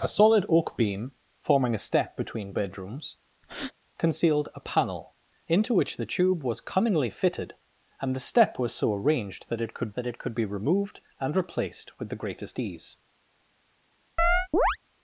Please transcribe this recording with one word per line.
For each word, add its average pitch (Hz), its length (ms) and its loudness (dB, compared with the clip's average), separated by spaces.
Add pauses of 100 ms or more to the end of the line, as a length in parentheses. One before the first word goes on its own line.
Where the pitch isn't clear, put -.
A 123 40 -2
solid 214 420 4
oak 165 260 2
beam, 104 360 -2 (260)
forming 131 380 2
a 104 100 -2
step - 320 -2
between 104 380 -6
bedrooms, 101 680 -6 (800)
concealed 156 580 2
a - 60 -12
panel 98 540 -2 (340)
into 208 260 2
which 170 220 2
the 117 100 -4
tube 180 380 0
was 120 160 -2
cunningly 185 480 0
fitted - 460 -2 (480)
and 131 120 0
the 131 60 -2
step - 400 2
was 120 140 0
so 113 200 2
arranged 104 540 -2
that 117 140 -4
it 113 120 -4
could 110 200 -4
that 123 140 -4
it 120 120 -6
could 120 160 -4
be 113 120 0
removed 131 560 -2 (180)
and 143 160 -2
replaced 123 640 -4
with 110 100 -6
the 107 120 -8
greatest 101 360 -6
ease. 98 400 -6 (2000)